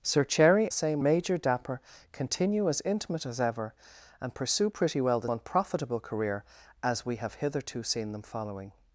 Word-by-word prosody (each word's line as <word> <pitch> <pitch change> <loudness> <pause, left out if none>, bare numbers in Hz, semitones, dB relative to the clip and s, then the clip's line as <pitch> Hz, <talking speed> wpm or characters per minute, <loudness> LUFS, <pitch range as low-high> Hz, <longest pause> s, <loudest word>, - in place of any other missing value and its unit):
Sir 145 -2 +4
Cherry 165 +9 +6
same 155 -3 +1
Major 170 +5 +3
Dapper 130 -2 -1 0.3
continue 185 +8 +1
as 145 - +1
intimate 190 -6 -2
as 125 0 -5
ever, 115 -2 -2 0.5
and 125 -2 -6
pursue 170 - +2
pretty 165 -9 0
well 125 -2 +3
the 120 +1 -4
unprofitable 145 - -1
career 105 -2 -4 0.4
as 120 -4 0
we 120 -1 -2
have 115 -1 -7
hitherto 145 -4 -4
seen 110 -1 -1
them 105 0 -9
following. 105 -3 -9
130 Hz, 160 wpm, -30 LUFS, 115-160 Hz, 0.5 s, Cherry